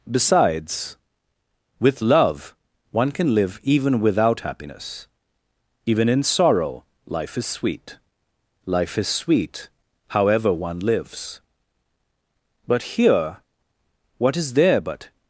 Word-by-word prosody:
Besides, 80 Hz, -10 st, +1 dB, 0.8 s
with 135 Hz, +1 st, +2 dB
love 75 Hz, -10 st, +2 dB, 0.4 s
one 120 Hz, +6 st, 0 dB
can 155 Hz, -2 st, 0 dB
live 105 Hz, -1 st, 0 dB
even 140 Hz, -4 st, +2 dB
without 110 Hz, +2 st, +2 dB
happiness. 75 Hz, -1 st, -11 dB, 0.8 s
Even 115 Hz, 0 st, +1 dB
in 130 Hz, +3 st, +2 dB
sorrow 65 Hz, -, +2 dB, 0.2 s
life -, -, -7 dB
is -, -, -4 dB
sweet; -, -, -6 dB, 0.7 s
life 90 Hz, -2 st, -2 dB
is -, -, -1 dB
sweet, -, -, -1 dB, 0.4 s
however 105 Hz, +2 st, +2 dB
one 85 Hz, 0 st, -6 dB
lives. 115 Hz, +5 st, -4 dB, 1.3 s
But 120 Hz, -1 st, 0 dB
here 230 Hz, -, +1 dB, 0.8 s
what 130 Hz, +7 st, +1 dB
is 150 Hz, -7 st, -4 dB
there 180 Hz, +6 st, +5 dB
but -, -, -8 dB
115 Hz, 105 wpm, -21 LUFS, 90-130 Hz, 1.3 s, there